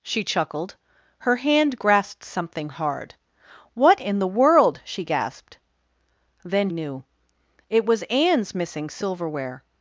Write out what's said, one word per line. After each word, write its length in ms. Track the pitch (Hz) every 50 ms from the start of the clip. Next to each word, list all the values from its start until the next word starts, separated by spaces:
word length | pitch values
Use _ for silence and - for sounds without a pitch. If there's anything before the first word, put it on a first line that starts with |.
she 220 | _ - - 220 196
chuckled. 520 | - - 180 156 _ - 147 170 190 - _ _ _ _ _ _ _ _ _
Her 180 | - 247 247
hand 400 | 247 254 294 294 302 302 294 254
grasped 460 | - - 208 208 202 196 - - _ -
something 460 | - - 185 170 165 _ 165 151 147
hard. 460 | 139 - 160 147 139 131 - - - _ _ _ _ _ _ - - - _ _ _
"What 260 | 226 262 330 392 -
in 200 | 254 214 202 202
the 80 | 190
world?" 540 | 185 190 226 262 302 339 320 240 170 139 - _
she 200 | - - - 170
gasped. 540 | 160 160 139 113 120 - - _ _ - _ _ _ _ _ _ _ _ _ _ _ _ _ _ _ _ _ _
Then 260 | 180 185 202 202 190
knew. 340 | 170 165 160 143 135 135 - _ _ _ _ _ _ _ _ _ _ _ _ _
It 160 | 220 226 214
was 180 | 220 233 208 196
Anne's 500 | - 226 269 311 359 - 247 202 - -
missing 360 | 185 175 - - 156 151 151
silverware. 760 | - - 208 196 185 175 175 160 151 143 131 127 127 135 _ _ _ _